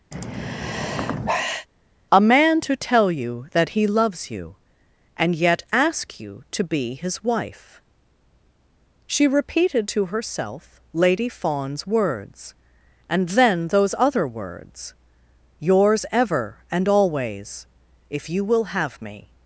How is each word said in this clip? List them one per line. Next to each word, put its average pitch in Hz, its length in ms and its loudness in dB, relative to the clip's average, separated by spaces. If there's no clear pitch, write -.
"A 190 80 8
man 294 420 6
to 269 140 -2
tell 220 360 2
you 120 400 -4
that 165 180 2
he 214 160 0
loves 208 460 -2
you, 90 240 -10
and 170 200 0
yet 170 260 2
ask 262 480 0
you 104 300 -14
to - 140 -2
be 131 320 -2
his 180 280 -8
wife!" 214 580 -6
She - 220 2
repeated 277 640 2
to 202 180 0
herself 156 720 -8
Lady 180 340 2
Fawn's 143 580 -4
words, 185 680 -4
and 175 200 0
then 190 400 4
those 202 300 2
other 226 280 2
words, 92 680 -12
"Yours 196 540 4
ever 160 580 0
and 180 160 0
always, 147 800 0
if - 200 -6
you 190 160 -2
will 226 200 2
have 180 360 -4
me!" 104 300 -14